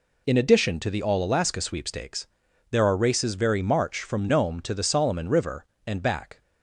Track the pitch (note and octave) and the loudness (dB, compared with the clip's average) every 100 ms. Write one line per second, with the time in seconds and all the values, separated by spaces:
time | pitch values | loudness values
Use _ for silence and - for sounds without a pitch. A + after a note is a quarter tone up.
0 | _ _ - B2+ C3+ A3+ - D#2+ G#2+ G2+ | _ _ 2 2 6 4 4 -2 -4 -2
1 | G#2 G2 F#2 C#3 F3 F#2 - E2 - - | 0 0 0 0 -2 -4 -6 -8 -8 -12
2 | B1+ - - _ _ _ _ A#2 G#2 F#2+ | -10 -12 -14 _ _ _ _ 2 4 4
3 | A#2 B2 A#2+ G2 A#2 G#2 F#2+ D#3 F#2 - | 2 2 -2 0 0 0 2 0 0 -6
4 | - A2 G2+ D3 F#2 E2+ - G2+ - D3 | -6 -4 2 2 0 -4 -6 -4 0 0
5 | D3 F2 E2 D#3+ E2+ C#2 _ _ - G2 | 0 -2 0 0 0 -10 _ _ -8 -2
6 | A#2 F2+ - - _ _ | -2 -2 -8 -20 _ _